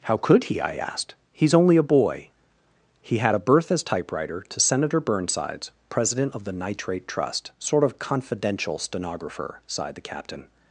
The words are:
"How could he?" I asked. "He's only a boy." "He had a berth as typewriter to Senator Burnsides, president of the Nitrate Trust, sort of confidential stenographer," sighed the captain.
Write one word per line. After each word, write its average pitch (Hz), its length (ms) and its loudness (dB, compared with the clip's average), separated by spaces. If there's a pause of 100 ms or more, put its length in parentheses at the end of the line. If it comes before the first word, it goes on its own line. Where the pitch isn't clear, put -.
"How 110 160 0
could 220 280 6
he?" 98 140 -4
I 76 160 -2
asked. - 400 -8 (160)
"He's 151 220 4
only 170 240 8
a 156 60 6
boy." 110 480 2 (680)
"He - 160 -2
had 110 180 2
a 104 60 0
berth 151 320 2
as 165 120 0
typewriter 85 640 -4
to - 100 -10
Senator 151 400 2
Burnsides, 87 720 -4 (180)
president 120 440 -2
of 101 120 -10
the 98 80 -6
Nitrate 92 540 -6
Trust, - 520 -6
sort 147 240 2
of 135 160 0
confidential 101 800 -4
stenographer," 85 880 -8
sighed 73 280 -6
the - 60 -14
captain. - 460 -12 (240)